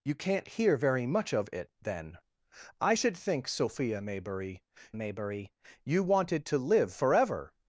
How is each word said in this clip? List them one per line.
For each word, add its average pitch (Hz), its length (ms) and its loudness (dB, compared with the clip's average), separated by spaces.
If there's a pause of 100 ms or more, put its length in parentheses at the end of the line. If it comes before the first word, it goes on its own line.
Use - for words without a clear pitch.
"You 143 120 -2
can't 190 320 -2
hear 202 300 4
very 131 280 2
much 175 260 0
of 104 220 0
it, 87 160 -6 (100)
then." 85 380 -8 (640)
"I 208 140 4
should 220 240 0
think, 151 320 -2
Sophia 113 520 -2
Maybury 95 640 -6 (320)
Maybury, 101 580 -6 (300)
you 175 200 0
wanted 180 420 2
to 147 140 0
live 131 340 2
forever!" 147 640 2 (140)